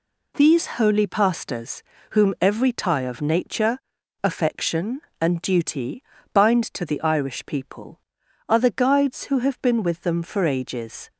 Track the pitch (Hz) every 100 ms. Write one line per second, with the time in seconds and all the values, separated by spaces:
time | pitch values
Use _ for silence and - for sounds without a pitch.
0 | _ _ _ - 302 330 - - 214 208
1 | 208 - 196 170 - 117 117 - _ _
2 | _ 214 202 - 190 214 254 - 196 143
3 | 127 117 147 165 - - 220 254 _ _
4 | _ _ 185 - 156 - - 165 202 269
5 | _ _ 165 175 - 185 165 143 123 220
6 | _ - _ 196 214 240 226 - 160 147
7 | 160 156 135 - - 143 - - 101 -
8 | _ _ _ _ - 226 247 - 262 285
9 | 285 - - 269 254 - 247 233 175 170
10 | 180 170 170 202 170 131 127 123 113 -
11 | -